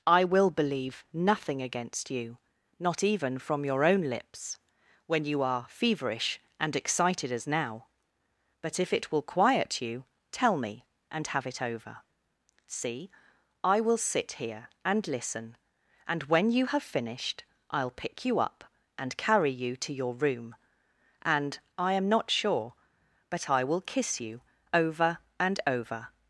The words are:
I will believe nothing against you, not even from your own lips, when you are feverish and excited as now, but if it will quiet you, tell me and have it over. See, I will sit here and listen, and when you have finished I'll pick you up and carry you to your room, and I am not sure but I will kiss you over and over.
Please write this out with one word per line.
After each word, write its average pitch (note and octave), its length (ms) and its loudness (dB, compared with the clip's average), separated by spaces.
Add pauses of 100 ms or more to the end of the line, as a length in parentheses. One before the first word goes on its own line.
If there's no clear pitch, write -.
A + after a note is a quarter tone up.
I F3+ 160 8
will F#3+ 260 6
believe C#3 540 -2 (100)
nothing E3 480 0
against A#2+ 480 -6
you, A#2+ 300 -6 (400)
not F3 240 0
even E3 340 2
from C#3+ 280 -2
your C3+ 180 2
own F#3+ 180 6
lips, - 560 -6 (480)
when D#3 200 0
you D3 180 0
are B2+ 260 -2
feverish C3+ 680 -2 (200)
and D3+ 160 -2
excited F3 560 0
as A#2+ 140 -4
now, C#3 400 -2 (760)
but D#3+ 180 -4
if F#3 140 0
it - 180 -2
will D3+ 100 2
quiet G#3 580 2
you, B2 260 -6 (260)
tell A3 260 4
me A2+ 280 -6 (260)
and D#3 160 -6
have C#3 180 -2
it B2+ 160 -8
over. A2+ 360 -6 (680)
See, B2+ 460 -8 (520)
I F#3+ 160 4
will A3+ 180 2
sit - 360 -2
here A2+ 360 -8 (160)
and G3+ 200 2
listen, A#2 520 -6 (500)
and D#3+ 160 -2
when E3 260 4
you B3 160 4
have C#4+ 180 0
finished - 600 -6 (280)
I'll C3 200 -2
pick - 340 -10
you A#3+ 140 2
up - 260 -2 (320)
and C3 200 -6
carry G3+ 340 4
you B2 260 -4
to - 160 -8
your B2+ 220 -2
room, A#2+ 400 0 (680)
and C#3+ 360 0 (180)
I F#3 180 0
am F#3+ 140 2
not A3 220 2
sure B2+ 440 0 (560)
but F3 200 -4
I C3 140 4
will E3 160 0
kiss - 400 -4
you A2+ 220 -10 (320)
over E3 440 2 (220)
and F#3 260 2
over. A2+ 420 -2 (220)